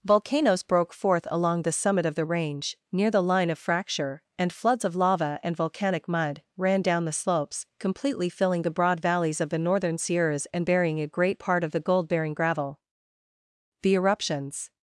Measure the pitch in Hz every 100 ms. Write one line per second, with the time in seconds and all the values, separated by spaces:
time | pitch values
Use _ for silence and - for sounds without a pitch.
0 | - 208 - 285 285 185 - 180 170 -
1 | 196 175 - 170 175 170 165 160 208 190
2 | 165 147 156 170 156 143 147 - _ 180
3 | 214 208 180 185 170 156 - 175 - -
4 | 139 139 _ - 180 - 226 247 185 175
5 | 185 185 151 147 170 170 160 - 196 175
6 | - 170 156 147 _ - 185 196 180 170
7 | 165 151 - 170 143 - - _ 190 190
8 | 277 262 180 - 185 175 165 160 175 175
9 | 175 175 165 156 156 165 165 196 180 165
10 | - 175 165 143 - 175 170 180 170 156
11 | 147 - 180 - - 175 160 165 156 185
12 | 160 165 156 151 165 156 139 139 _ _
13 | _ _ _ _ _ _ _ _ 190 190
14 | 190 208 - 147 139 - - _ _